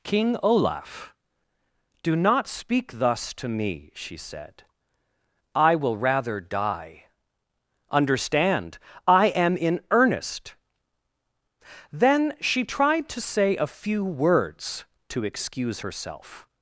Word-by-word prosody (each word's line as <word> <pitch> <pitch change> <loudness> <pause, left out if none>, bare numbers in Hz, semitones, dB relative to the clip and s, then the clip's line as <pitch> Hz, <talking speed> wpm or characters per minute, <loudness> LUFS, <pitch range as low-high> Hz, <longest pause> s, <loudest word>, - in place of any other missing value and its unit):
King 220 +4 +1
Olaf, 225 +3 0 0.9
do 165 -1 0
not 190 +6 +3
speak 240 - -3
thus 120 -3 -1
to 130 - -9
me, 100 -10 -5
she - - -11
said; - - -14 0.9
'I 160 +2 +6
will 130 -8 -2
rather 125 -3 0
die. 100 0 -5 0.9
Understand, 145 - +1 0.3
I 185 +3 +7
am 175 -1 +1
in 170 +1 -1
earnest.' 245 +5 +2 1.4
Then 290 +3 +3
she 255 -1 +1
tried 295 +6 +1
to 240 - -7
say 195 -3 +1
a 150 - 0
few 210 +6 -4
words 175 -1 0 0.2
to 120 -4 -4
excuse 115 +2 -5
herself. - - -11
165 Hz, 110 wpm, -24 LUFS, -, 1.4 s, I